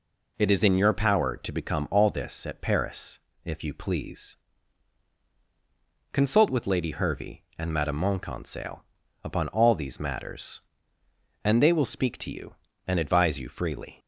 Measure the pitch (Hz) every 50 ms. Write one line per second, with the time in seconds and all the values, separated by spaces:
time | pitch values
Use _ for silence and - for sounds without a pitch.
0 | _ _ _ _ _ _ _ - 107 95 101 87 107 101 92 92 101 107 107 -
1 | 107 110 101 90 71 64 60 - - - 73 71 - - 92 76 73 - - 101
2 | 107 104 - 78 65 - - - - - - _ - - 107 78 60 53 - -
3 | - - - - _ _ _ _ _ 87 80 - - 76 69 - - 98 90 78
4 | 58 - - - - - - _ _ _ _ _ _ _ _ _ _ _ _ _
5 | _ _ _ _ _ _ _ _ _ _ _ _ _ _ _ _ _ _ _ _
6 | _ _ - - 139 - - 214 220 - 127 123 - 98 95 90 80 80 76 -
7 | 98 85 73 - 53 50 57 - _ _ _ - 82 82 80 76 73 73 71 76
8 | 87 98 98 92 - - 64 53 50 - - - - - - - _ _ _ _
9 | _ _ _ _ - 80 - 90 80 73 - 104 117 120 110 78 73 67 - -
10 | 76 71 65 55 - 50 50 - - - - - _ _ _ _ _ _ _ _
11 | _ _ _ _ _ _ _ _ _ 104 110 120 135 165 175 165 135 - - -
12 | 135 123 - - - - 60 - 85 85 - _ _ _ _ _ _ - 92 87
13 | 78 76 87 87 90 82 80 76 64 60 - - 90 82 73 57 - - - _
14 | _